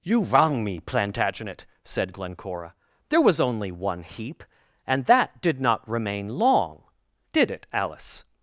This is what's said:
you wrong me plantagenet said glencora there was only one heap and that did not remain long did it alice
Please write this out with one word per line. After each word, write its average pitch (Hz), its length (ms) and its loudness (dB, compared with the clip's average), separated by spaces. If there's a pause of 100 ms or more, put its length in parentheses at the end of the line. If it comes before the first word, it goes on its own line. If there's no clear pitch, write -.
you 226 180 2
wrong 139 440 4
me 95 180 -4
plantagenet 104 840 -2 (160)
said 92 300 -4
glencora 90 640 -8 (340)
there 330 120 4
was 180 200 4
only 110 320 0
one 87 300 -4
heap 117 420 -10 (420)
and 131 200 0
that 247 340 4
did 147 200 0
not 123 280 2
remain 104 400 -2
long 131 560 0 (480)
did 202 180 2
it - 220 -10
alice 95 520 -6 (180)